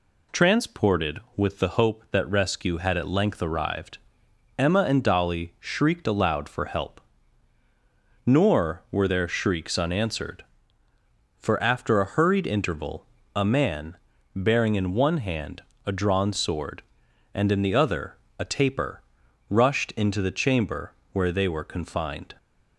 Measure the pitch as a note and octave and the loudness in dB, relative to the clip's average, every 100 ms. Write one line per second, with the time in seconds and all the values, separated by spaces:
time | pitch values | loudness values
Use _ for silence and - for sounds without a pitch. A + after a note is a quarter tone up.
0 | _ _ _ - F3+ A3+ - - G#2 F2 | _ _ _ 2 4 4 0 0 2 2
1 | D#2 D2+ - - G2+ - F2+ - A2+ G#2+ | 0 -6 -10 -2 -2 0 0 2 2 0
2 | _ G2+ C#2+ G2+ F#2+ - F2+ E2+ F#2 F2 | _ -2 0 0 0 -2 -4 -2 -2 -2
3 | D#2 F#2+ G#2 - E2 D#2+ D#2 E2 - - | -2 0 -2 -2 -4 -2 -4 -6 -10 -20
4 | _ _ _ _ _ - C#3 F#3+ E3 C#3 | _ _ _ _ _ -2 2 2 4 2
5 | A#2 F2+ F2 E2+ E2+ _ - - D3 E3+ | 4 2 2 -2 -6 _ -12 0 0 0
6 | - G2+ F2+ D2+ D2 - F2 E2+ - - | -2 0 0 0 -6 -8 -4 -4 -6 -12
7 | _ _ _ _ _ _ _ _ _ _ | _ _ _ _ _ _ _ _ _ _
8 | _ _ - C#3 G#3 C#3 E2 F2 _ G2 | _ _ 4 6 6 4 0 -6 _ 0
9 | F#2+ F#2 F2 - G#2+ E2+ - - E2+ F#2 | 2 2 -2 -2 0 -2 -2 -4 -2 -2
10 | A2+ - - - - _ _ _ _ _ | -2 -4 -10 -12 -20 _ _ _ _ _
11 | _ _ _ _ - G#2+ A2+ B2+ - G#2+ | _ _ _ _ -2 0 0 -2 2 2
12 | F#2+ - E3+ G3 F3 G#2+ F#2 D#2 D2 D#2 | 2 0 2 2 0 -2 -2 -6 -6 -10
13 | _ _ _ G2+ G2+ C3 B2+ D2+ D#2 F2 | _ _ _ -2 0 2 0 -4 -10 -16
14 | _ _ _ G2 F#2+ A#2 A2+ G#2 F#2 G2 | _ _ _ -2 2 2 2 0 0 0
15 | C#3+ E3+ G2+ D#2+ D2+ D#2+ _ _ - F#2+ | 0 0 -4 -6 -8 -12 _ _ -8 -2
16 | G2+ F#2+ G2+ G2 - D#2 C#2+ - _ _ | 0 2 0 -2 -4 -4 -6 -12 _ _
17 | _ _ _ - G2+ G2+ G2 A2 D3 D#2 | _ _ _ -2 0 2 2 2 0 -2
18 | - - _ - F#2 - C3+ C3 C#2 - | -6 -16 _ -10 -8 0 0 0 -6 -8
19 | _ _ _ _ _ G#2 B2+ C#3+ - - | _ _ _ _ _ 2 4 2 -6 -2
20 | G#2 G2+ F#2+ - - C3 F2+ D2 D2+ _ | -2 0 -2 -2 0 2 0 -4 -10 _
21 | _ F#2+ F2+ F2 F#2+ D#2 D2+ - E2 F2+ | _ -2 0 0 -2 -2 -6 -8 -6 -6
22 | D#2 D2+ F2 - _ _ _ | -6 -8 -12 -20 _ _ _